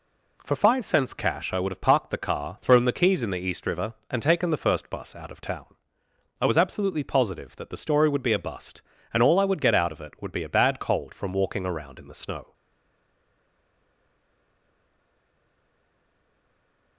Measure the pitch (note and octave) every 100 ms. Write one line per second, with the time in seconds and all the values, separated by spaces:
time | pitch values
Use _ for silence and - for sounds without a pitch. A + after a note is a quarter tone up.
0 | _ _ _ _ - C#3+ G#3 C4 - D#3
1 | C3 - F#2 C#2+ - F#2 F#2+ F#2+ - D3+
2 | - G#2 - D#2+ D2 G2 - B2 B2 -
3 | F3+ F3+ A2 F#2 F#2 F2 F#2+ E2+ G#2+ -
4 | _ A#2+ C3 E3+ E3+ D#3 A2 F2+ - D#2
5 | - E2+ D#2+ F2 - E2 C2+ _ _ _
6 | _ _ _ _ A#2 A#2 F#3 - G3 D#3
7 | - C#3 A2 D#2+ C#2 - - F2+ - D3
8 | D3+ C#3 A#2+ G2+ D#2 C2+ - - _ _
9 | _ - B2 F3+ G3 F3+ C3 G#2 E2+ D#2
10 | D2+ - G2 F2+ D#2 G#2+ B2+ C3+ - F#2+
11 | C#2 - F#2+ F#2+ G2 G#2 F#2 D#2+ C#2+ C2+
12 | C#2+ C#2+ - D#2+ - _ _ _ _ _
13 | _ _ _ _ _ _ _ _ _ _
14 | _ _ _ _ _ _ _ _ _ _
15 | _ _ _ _ _ _ _ _ _ _
16 | _ _ _ _ _ _ _ _ _